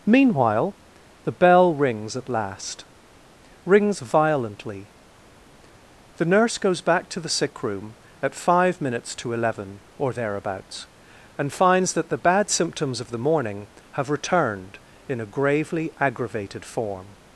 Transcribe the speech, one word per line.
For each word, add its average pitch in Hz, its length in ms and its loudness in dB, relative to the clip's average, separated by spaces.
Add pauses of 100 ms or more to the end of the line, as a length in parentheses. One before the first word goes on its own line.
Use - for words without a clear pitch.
Meanwhile 180 680 4 (500)
the 147 60 -2
bell 180 420 6
rings 117 420 -2
at 127 140 -8
last 107 560 -6 (800)
rings 202 340 4
violently. 113 880 -2 (1300)
The 170 80 0
nurse 208 320 4
goes 185 240 0
back 175 280 0
to - 100 -8
the 156 100 -10
sick - 340 -4
room 107 320 -6 (280)
at 139 120 -2
five 180 460 2
minutes 127 340 -4
to 120 180 -6
eleven, 107 460 -4 (180)
or 131 160 -2
thereabouts, 101 720 -8 (500)
and 143 140 -4
finds 185 420 2
that 165 160 -2
the 151 80 -2
bad 185 320 2
symptoms 147 500 -4
of 117 120 -10
the 120 60 -6
morning 113 500 -2 (240)
have 135 180 -4
returned 123 680 -2 (280)
in 127 120 -4
a 113 60 -6
gravely 147 760 -2
aggravated 113 640 -4
form. 98 520 -8 (200)